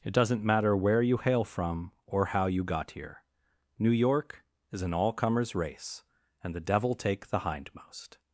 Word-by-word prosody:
It - - -7
doesn't 125 -2 +3
matter 110 -1 +4
where 100 +4 +4
you 125 +1 +3
hail 125 0 +2
from, 85 -3 -5 0.2
or 100 -1 +1
how 95 +1 +1
you 95 0 0
got 85 -5 -4
here; - - -14 0.5
New 110 +2 +3
York 130 +6 +1 0.3
is 100 - -7
an 90 -2 -3
all 110 +6 +2
comers' 115 -1 0
race, 85 -4 -6 0.4
and 85 -1 -7
the - - -5
devil 105 +8 +1
take 100 -4 -3
the 105 - -1
hindmost." 75 -7 -9
105 Hz, 180 wpm, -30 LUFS, 90-115 Hz, 0.5 s, matter